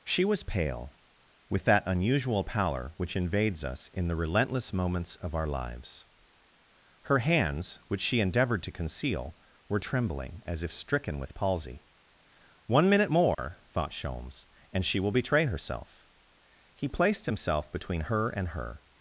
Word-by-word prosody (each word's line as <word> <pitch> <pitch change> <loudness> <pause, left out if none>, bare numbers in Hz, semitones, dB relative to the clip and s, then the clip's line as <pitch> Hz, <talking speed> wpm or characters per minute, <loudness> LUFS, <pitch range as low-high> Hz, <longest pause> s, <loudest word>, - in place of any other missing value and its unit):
She 180 - +3
was 210 -1 +2
pale, 70 - -4 0.6
with 95 - -2
that 105 -3 +7
unusual 105 +4 +1
pallor 75 - -2
which 90 -1 -4
invades 95 -1 0
us 65 -2 -5
in 90 -2 -2
the 85 - -1
relentless 85 +10 +1
moments 90 -2 -1
of 90 -3 -7
our 80 -1 -1
lives. 60 -4 -6 1.0
Her 140 -1 +4
hands, 105 - +2
which 100 -1 -3
she 120 +4 +4
endeavored 115 0 +2
to - - -5
conceal, 85 -4 -1 0.3
were 105 - +1
trembling 95 - -3
as 85 -1 -4
if 85 -1 -4
stricken 140 - -2
with 65 - -10
palsy. 85 -10 -2 0.8
"One 150 - +6
minute 200 -2 +6
more," 170 +2 +2
thought - - -2
Sholmes, 60 0 -7 0.3
"and 95 -1 -1
she 95 - +3
will 100 +2 +1
betray 145 +6 +4
herself." 120 - -3 0.7
He 140 - -4
placed 190 +8 +2
himself 85 -9 0
between 85 -4 -4
her 110 +8 0
and 100 -6 -4
her 65 -8 -9
95 Hz, 150 wpm, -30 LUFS, 80-120 Hz, 1.0 s, that